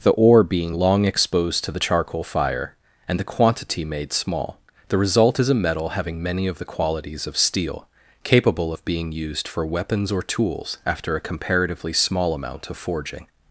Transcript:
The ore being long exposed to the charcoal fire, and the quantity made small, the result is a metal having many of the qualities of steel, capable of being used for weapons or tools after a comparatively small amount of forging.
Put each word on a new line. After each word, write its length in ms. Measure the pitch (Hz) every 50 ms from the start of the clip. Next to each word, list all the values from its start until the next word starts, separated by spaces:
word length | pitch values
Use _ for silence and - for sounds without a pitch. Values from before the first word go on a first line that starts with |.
| -
The 80 | 104
ore 320 | - - 110 117 117 113 101
being 320 | 85 95 87 85 85 82
long 320 | 85 90 92 95 101 101
exposed 580 | 98 - - - - - 87 85 85 82 - -
to 60 | -
the 80 | 78 -
charcoal 440 | - - 87 85 82 - - 82 78
fire, 520 | - - 78 71 67 65 64 67 - _ _ _ _ _ _ _
and 120 | - 90 87
the 60 | 98
quantity 580 | - - - 117 113 113 - - - - 90 80
made 300 | 78 76 73 73 - -
small, 460 | - - 98 87 78 - - - _ _ _ _ _ _ _
the 80 | 104
result 420 | 95 98 95 90 113 110 120 131 -
is 100 | 123 131
a 60 | 139
metal 340 | 113 90 82 82 78 80 92
having 340 | - 104 85 87 82 82 85
many 240 | 90 87 92 95
of 100 | 92 85
the 80 | - 90
qualities 640 | - - - 82 80 80 78 85 90 78 76 -
of 100 | 76 73
steel, 500 | - - - - 98 85 73 - - - _ _ _ _ _ _ _ _
capable 500 | - 127 123 - 117 85 85 85 80
of 140 | 80 - _
being 260 | - 85 82 82 80
used 380 | 80 80 78 78 78 - - -
for 180 | - 85 80
weapons 460 | 78 82 85 90 - 113 104 101 95
or 100 | 104 92
tools 560 | - - - - 113 92 73 - - - - - _
after 300 | - 82 - - 85 80
a 40 | 78
comparatively 720 | - - 87 78 - - 95 90 90 87 85 - - 82
small 420 | 82 - - - 95 92 90 85 80
amount 360 | 71 67 62 67 - - -
of 60 | 87
forging. 500 | - - - 87 78 73 - - - - _ _ _ _ _